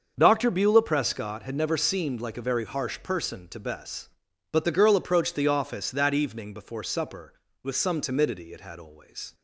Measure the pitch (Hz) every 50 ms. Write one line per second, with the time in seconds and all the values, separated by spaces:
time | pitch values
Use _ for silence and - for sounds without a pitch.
0 | _ _ _ - 151 180 220 220 - 247 180 180 202 208 214 220 220 - 160 143
1 | 120 - - - 113 104 107 113 113 131 135 143 156 147 160 147 - - 196 190
2 | 175 143 127 110 117 117 110 127 110 127 123 120 113 - - 139 127 117 - -
3 | - - 185 170 - - - 95 90 90 - 113 101 123 107 78 - - - -
4 | - - _ _ _ _ _ _ _ _ - 160 160 175 143 175 208 220 208 185
5 | - - 180 175 151 - - 139 143 143 143 143 131 - 123 104 - - - 135
6 | 143 143 143 147 151 135 110 113 104 104 98 104 - - 117 110 98 - - 165
7 | 160 - - 90 82 - _ _ _ _ _ _ _ 135 127 - - 190 170 156
8 | - - 131 139 151 131 104 90 85 82 85 80 92 95 85 82 82 78 78 76
9 | - - _ - - - _ _